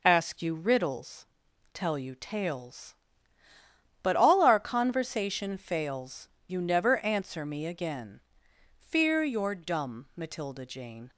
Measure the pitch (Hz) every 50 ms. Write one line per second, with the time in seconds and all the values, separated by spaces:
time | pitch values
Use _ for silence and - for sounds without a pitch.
0 | - 185 175 170 160 - - - 175 165 165 160 165 208 254 233 185 147 131 120
1 | 127 - - - - _ _ _ _ _ _ _ _ _ _ - 190 170 151 143
2 | 131 131 131 _ - - 220 208 196 175 147 127 123 123 - - - - _ _
3 | _ _ _ _ _ _ _ _ _ - - - - _ _ _ _ _ _ _
4 | - 190 180 - 220 285 359 392 349 262 220 208 - - - 240 240 254 240 262
5 | 247 - - 226 202 202 - - 202 196 196 190 - - 180 160 151 143 135 131
6 | 127 127 - - - _ _ _ _ - 185 180 175 175 175 175 185 240 262 226
7 | - 208 214 202 180 - - 170 147 147 147 147 151 165 175 - 175 165 147 131
8 | 117 104 95 - _ _ _ _ _ _ _ _ _ _ _ _ _ _ - 320
9 | 320 311 320 320 311 294 240 214 196 202 202 180 160 170 170 156 143 127 113 113
10 | 131 - _ 175 160 160 - - 147 139 131 135 131 123 - 131 123 117 113 113
11 | 117 127 _